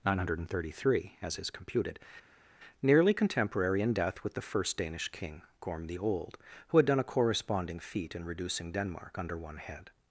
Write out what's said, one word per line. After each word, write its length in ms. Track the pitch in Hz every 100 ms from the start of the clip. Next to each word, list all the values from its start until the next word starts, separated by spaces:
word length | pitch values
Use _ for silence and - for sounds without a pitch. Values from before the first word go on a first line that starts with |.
Nine 140 | 98 95
hundred 320 | 87 82 82
thirty 320 | 92 80 -
three, 320 | 135 110 87 -
as 160 | 87 -
is 140 | -
computed; 480 | - 92 120 90 - - - - - - - - _
nearly 320 | 135 147 185
contemporary 680 | 208 202 - 104 107 92 98
in 120 | 113
death 320 | 104 87 -
with 100 | 104
the 80 | -
first 340 | - 104 92 -
Danish 320 | 85 82 -
King, 320 | - 78 78 - _
Gorm 260 | 95 82 82
the 120 | 87
Old, 380 | 107 90 - - - - -
who 100 | 160
had 80 | 143
done 120 | 135
a 60 |
corresponding 760 | 127 - 117 107 - 101 85 85
feat 380 | - 107 80 87
in 80 |
reducing 480 | 85 85 90 - 85
Denmark 480 | 95 101 85 - -
under 180 | 87 82
one 200 | 80 78
head. 340 | - 78 - _ _